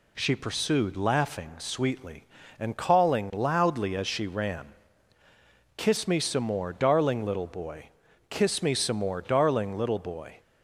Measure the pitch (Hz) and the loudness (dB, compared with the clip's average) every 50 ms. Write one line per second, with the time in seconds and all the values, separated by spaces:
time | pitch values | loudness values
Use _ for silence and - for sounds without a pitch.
0 | _ _ _ - - - 104 - - 110 - - - - 156 143 113 95 90 95 | _ _ _ -4 0 0 0 0 -2 -6 -4 -4 -2 0 2 2 2 0 -2 0
1 | 98 110 127 147 143 - - - 82 78 80 80 - - - - 131 131 127 - | 2 2 4 2 2 0 -4 -10 -10 -12 -14 -12 -10 -8 -4 -2 -2 -2 -2 -4
2 | - 85 78 - - _ - - - - - - 110 110 110 - - - 175 185 | -10 -16 -16 -16 -20 _ -20 -20 -20 -20 -10 -8 -6 -6 -6 -6 4 6 6 8
3 | 180 170 139 110 101 98 95 101 117 143 160 170 175 170 151 120 104 95 95 95 | 8 6 4 2 0 -2 -2 -2 0 0 2 4 2 2 2 0 -2 -2 -2 -2
4 | 95 - - - 110 95 87 104 104 104 90 80 69 71 73 - _ _ _ _ | -2 -4 -4 -4 -4 -4 -2 -2 -2 -2 -4 -6 -10 -16 -20 -20 _ _ _ _
5 | _ _ _ _ _ - _ _ _ _ _ _ _ _ _ - - 214 - - | _ _ _ _ _ -20 _ _ _ _ _ _ _ _ _ 0 2 2 2 2
6 | - 190 175 160 - - - 135 120 110 107 98 90 90 90 - 131 131 147 165 | 2 0 0 0 0 0 0 0 0 0 -2 -2 -2 -4 -2 2 4 4 4 4
7 | 151 139 127 117 107 101 98 95 87 85 - 92 82 80 76 78 - - _ _ | 4 2 0 0 -2 -2 -2 -2 -4 -6 -8 -10 -8 -8 -10 -12 -16 -20 _ _
8 | _ _ _ _ _ _ - - 208 190 - - - 151 131 - - - 113 107 | _ _ _ _ _ _ -2 0 0 0 0 0 0 0 0 0 0 -2 0 0
9 | 101 95 92 90 90 - 131 135 151 156 135 117 104 98 98 101 117 117 110 101 | -2 -2 -4 -4 -2 0 2 4 4 4 2 2 0 -2 -2 -2 0 0 -2 -2
10 | 90 90 85 80 76 71 - - _ _ _ _ | -2 -8 -8 -8 -10 -14 -16 -20 _ _ _ _